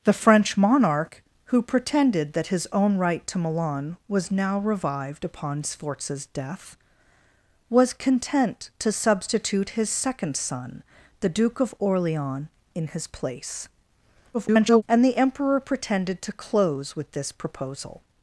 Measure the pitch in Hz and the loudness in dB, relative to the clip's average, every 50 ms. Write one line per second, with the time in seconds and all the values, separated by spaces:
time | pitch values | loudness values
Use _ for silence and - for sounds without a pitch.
0 | _ 220 196 - - 233 214 214 202 - - 202 196 202 254 294 233 165 147 147 | _ 2 0 4 6 6 6 6 4 2 2 2 4 4 6 4 4 4 2 0
1 | 160 - - - _ _ _ _ _ - 254 240 233 - - 254 254 - - 294 | -2 -6 -10 -20 _ _ _ _ _ 0 0 0 0 2 -2 -2 0 2 2 2
2 | 277 262 202 165 151 147 - 165 160 - 190 175 - - - 202 196 208 202 185 | 2 4 2 0 -2 -2 -4 -4 -2 -2 -2 -4 -4 -2 0 2 2 2 2 2
3 | 180 175 170 - _ - - 180 170 160 160 165 165 156 143 139 139 151 175 _ | 0 0 0 -2 _ -6 -4 -4 -2 -2 -2 -2 -2 -2 -4 -4 -6 -8 -10 _
4 | _ - 202 196 175 - 190 190 196 190 196 202 202 214 214 190 - 147 139 139 | _ -2 -2 -2 0 0 -2 -2 0 -2 -2 -2 -2 -2 -2 -2 -2 -4 -4 -4
5 | 135 139 147 - - 160 - - - 147 143 147 147 - - - 156 147 139 - | -8 -8 -10 -8 -10 -10 -8 -8 -8 -6 -6 -6 -6 -8 -10 -8 -8 -8 -8 -8
6 | - - 143 139 143 _ _ 143 131 135 175 - - - - _ _ _ _ _ | -8 -8 -8 -10 -10 _ _ -8 -8 -8 -10 -12 -14 -20 -20 _ _ _ _ _
7 | _ _ _ _ _ _ _ _ _ _ _ _ _ _ 226 247 254 254 - _ | _ _ _ _ _ _ _ _ _ _ _ _ _ _ 4 4 4 4 0 _
8 | - 277 262 240 - - - 285 262 190 - _ - - _ _ - 220 208 - | 0 2 2 2 0 0 0 2 2 2 -2 _ -16 -20 _ _ -4 -2 -2 0
9 | - 226 208 190 - - - 208 - - - 196 196 - - 226 220 208 - - | 2 2 2 2 0 -4 -4 -2 -2 -2 -2 -2 -2 -2 -4 -4 -4 -2 -4 -4
10 | - 269 254 - - 156 135 - - - 143 123 127 123 - - - _ _ - | -4 -4 -4 -4 -6 -4 -4 -4 -4 -4 -6 -6 -8 -10 -14 -16 -20 _ _ -20
11 | _ _ _ _ - 190 156 214 226 233 233 - 262 208 - _ 202 202 190 185 | _ _ _ _ -4 -2 0 2 0 0 2 -2 -4 -4 -2 _ -2 0 0 0
12 | 175 165 160 151 143 135 135 135 147 156 _ _ _ _ _ 180 160 147 - 165 | 0 0 -2 -2 -4 -4 -6 -8 -10 -12 _ _ _ _ _ -8 -8 -6 -8 -10
13 | - - - - - 131 123 - - - - - - - _ _ _ _ _ _ | -10 -10 -10 -8 -8 -8 -8 -8 -12 -12 -12 -12 -14 -16 _ _ _ _ _ _
14 | _ _ _ _ _ _ - 233 202 - 220 226 214 - 233 226 214 - 233 233 | _ _ _ _ _ _ -8 -4 0 4 4 4 6 8 6 6 6 4 4 4
15 | 247 262 240 - 262 269 - - 285 277 277 269 269 - 277 262 - - 208 190 | 6 4 4 4 2 2 2 0 0 0 0 0 0 -2 -4 -4 -2 -2 -2 -2
16 | 185 185 185 - - - - - - - - 208 196 170 143 135 139 - - 160 | 0 -2 -6 -6 -8 -12 -12 -12 -8 0 2 4 4 4 2 -2 -6 -8 -8 -8
17 | 143 _ - 143 139 - - _ - 151 - - 135 131 139 - - 147 - - | -10 _ -8 -8 -8 -8 -10 _ -10 -10 -8 -8 -8 -8 -8 -12 -14 -16 -16 -18
18 | _ _ _ _ | _ _ _ _